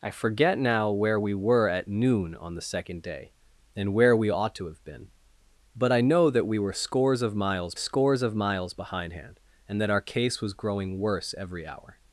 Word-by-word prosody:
I - - -5
forget 115 - +1
now 115 -5 +2
where 105 +1 +1
we 100 -1 -2
were 110 +3 +3
at 90 +2 -3
noon 100 -5 0
on 85 0 -12
the 85 - -10
second 85 0 -7
day, - - -11 0.4
and 100 -1 -3
where 120 +2 +7
we 110 -1 +1
ought 105 +2 -2
to 95 - -9
have 80 -1 -15
been; - - -17 0.7
but 125 0 +1
I 120 -1 +5
know 160 +5 +5
that 120 -4 +1
we 110 0 -1
were 100 -2 -2
scores 130 +3 +1
of 110 -3 -1
miles 95 -4 -3
scores 135 -1 +1
of 115 -3 -1
miles 100 -4 -2
behindhand, 85 -4 -10 0.3
and 105 +1 -4
that 105 -1 +1
our 100 0 +3
case 120 +4 -2
was 105 -3 -5
growing 100 -2 -5
worse 100 -3 -2
every 90 -4 -10
hour. - - -16
105 Hz, 205 wpm, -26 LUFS, 95-120 Hz, 0.7 s, where